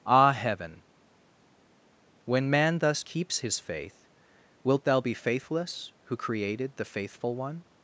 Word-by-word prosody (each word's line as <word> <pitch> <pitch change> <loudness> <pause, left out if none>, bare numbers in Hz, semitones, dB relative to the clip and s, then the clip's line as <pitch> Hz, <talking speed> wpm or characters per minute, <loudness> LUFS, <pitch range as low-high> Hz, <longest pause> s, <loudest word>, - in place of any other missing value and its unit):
Ah, 135 +2 +9
heaven, 90 -10 -4 1.4
when 130 +2 +2
man 155 +4 +5
thus 150 -2 +2
keeps 175 +2 -2
his 120 -7 0
faith, - - -9 0.6
wilt 135 +1 +4
thou 135 -2 +5
be 120 -2 -2
faithless 145 +10 -3
who 125 - -5
created 110 +5 -3
the - - -5
faithful 115 +4 -5
one? 145 +6 -7
130 Hz, 130 wpm, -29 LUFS, 120-145 Hz, 1.4 s, Ah